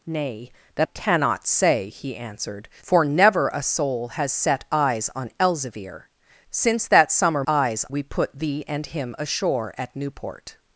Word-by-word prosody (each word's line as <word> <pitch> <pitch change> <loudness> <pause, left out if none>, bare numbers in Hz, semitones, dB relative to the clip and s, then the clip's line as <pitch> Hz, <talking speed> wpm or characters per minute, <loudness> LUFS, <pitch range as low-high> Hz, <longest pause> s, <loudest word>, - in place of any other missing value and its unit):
'Nay, 135 -7 -6 0.2
that - - +2
cannot - - 0
say,' 100 - +3
he 130 +2 -9
answered, 105 -3 -9
'for 175 -3 +4
never 180 +7 +5
a 145 - -4
soul 130 -4 -1
has 140 -1 -2
set 135 - 0
eyes 135 -7 +1
on 130 -4 -7
Elzevir 130 - -2 0.4
since 230 -1 +1
that 155 - +7
summer 160 -7 +3
eyes 135 -7 +1
we 145 +1 -3
put 140 0 -4
thee 150 -1 -4
and 150 0 -5
him 135 -7 -7
ashore 130 -6 -2
at 125 -1 -8
Newport.' 140 0 -9
140 Hz, 150 wpm, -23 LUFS, 120-155 Hz, 0.4 s, that